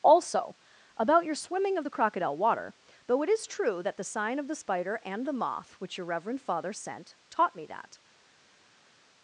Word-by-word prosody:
Also 325 +2 +7 0.4
about 335 +3 +6
your 310 -1 -2
swimming 380 +7 0
of 320 - -2
the 290 - -4
Crocodile 205 - +1
Water, 225 +6 +2 0.3
though 250 +4 +3
it 315 - 0
is 445 +1 +3
true 295 - -1
that 195 0 -3
the 200 - -6
sign 220 +7 -2
of 295 0 -5
the 315 - -3
spider 200 -4 -2
and 200 +8 -5
the 310 - -1
moth 255 - -4
which 190 -3 -8
your 180 -2 -8
reverend 205 +10 -4
father 180 - -3
sent, - - -11 0.2
taught 340 +1 +3
me - - -12
that. - - -14
245 Hz, 190 wpm, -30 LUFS, 195-315 Hz, 0.4 s, Also